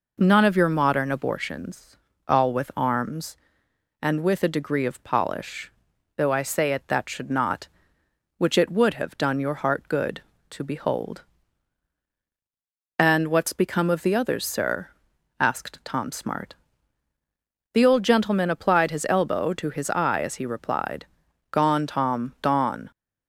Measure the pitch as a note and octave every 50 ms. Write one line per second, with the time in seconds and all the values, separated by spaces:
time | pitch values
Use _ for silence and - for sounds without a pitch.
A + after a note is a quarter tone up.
0 | _ _ _ - F#3+ F#3 G3+ G#3 G#3+ G#3 F3+ F#3 F3 E3 D#3+ D3+ C#3+ C#3 C#3 C#3
1 | C3+ C3+ C#3 C3+ - B2+ A2 - - - D2+ D2 E2 - - - - _ - _
2 | _ _ _ _ _ - - C3+ C3 B2+ A#2+ B2 C#3 - - - C3+ B2+ A#2+ A#2+
3 | A#2+ - D3+ D#3+ - - - _ _ _ _ _ _ _ _ _ _ _ _ _
4 | - D3+ D#3 D3+ D#3+ F#3 G3 - - E3+ D#3 D3+ C#3+ - D3 C#3+ C3 B2 - -
5 | _ - - A#2 F#2+ - - - - - - - - - _ _ _ _ _ _
6 | _ _ _ - D3+ C#3 C3+ C3+ C3+ - - - D#3 C#3+ C#3 C3+ _ - C#3 C3
7 | - - - - C3 C#3 C3+ C3 B2 F#2 - - - _ _ _ _ _ _ _
8 | _ _ _ _ _ _ _ _ F3+ D#3 - F3+ E3+ - F3 G#3 A#3 A3 - C#3
9 | - - - - D3 C#3 C3+ C#3 C#3 C#3 D3 - - C3+ C#3 - _ _ D#3 C#3+
10 | - - - - _ _ _ _ _ _ - - C#3+ C#3 D3 D3 - - B1 A#1+
11 | A1 - - - _ _ _ _ _ _ _ _ _ _ _ _ _ _ _ _
12 | _ _ _ _ _ _ _ _ _ _ _ _ _ _ _ _ _ _ _ -
13 | D#3+ D#3+ D#3 D#3+ D#3+ D#3 D#3+ E3 E3 - - - F#3 - - F3 E3+ E3+ F3 E3
14 | - F#3 G3 A3+ B3+ - - - - - - - E2 A#1+ A#1+ - - - _ _
15 | _ _ _ _ _ _ _ _ C#3 A#2+ - - - - - - _ - - C3
16 | G#2+ - - - - - - - - _ - _ _ _ _ _ _ _ _ _
17 | _ _ _ _ _ _ _ _ _ _ _ _ _ _ _ A3+ B3 B3+ C4 B3+
18 | F#3+ - A#3 A3 G#3 - G#3 F#3+ F3+ F3 E3 _ - - F3+ E3+ E3 E3 E3 D3+
19 | - - - F#3+ F3 - - F#2 F2+ D#3 F3+ - - D3+ - D3+ C#3+ - - F3
20 | E3+ C#3 G#2+ D2+ D2+ - - - C3 A#2+ A#2 - - - A#2 - - - D2 -
21 | - _ _ _ _ _ _ _ _ _ - D3+ D3+ D3+ D3+ D3+ D3+ C#3+ - C#3+
22 | C3+ B2+ B2+ A#2+ A#2 C3+ - _ - C#3+ C#3 C#3 C3 A#2 - A1+ A1 - _ _
23 | _ _ _ _ _